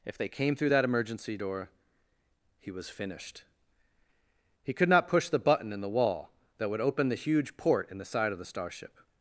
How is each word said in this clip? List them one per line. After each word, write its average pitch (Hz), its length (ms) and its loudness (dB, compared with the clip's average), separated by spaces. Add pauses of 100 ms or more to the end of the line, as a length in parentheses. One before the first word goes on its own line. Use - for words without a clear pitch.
If - 120 -8
they 101 120 -2
came 139 260 0
through 143 160 2
that 139 140 6
emergency 117 520 -2
door, 95 360 -6 (880)
he - 120 -12
was 92 200 -10
finished. - 540 -12 (1160)
He 131 120 -6
could 180 140 2
not 175 200 6
push 170 200 2
the 147 100 0
button 113 340 2
in 101 80 -8
the 101 80 -4
wall 104 420 0 (280)
that 107 120 -2
would 107 100 -4
open 135 280 0
the 123 60 0
huge 151 420 -2
port 120 340 2
in 95 80 -10
the 95 60 -10
side 110 280 0
of 92 60 -6
the 87 60 -12
starship. - 560 -10 (220)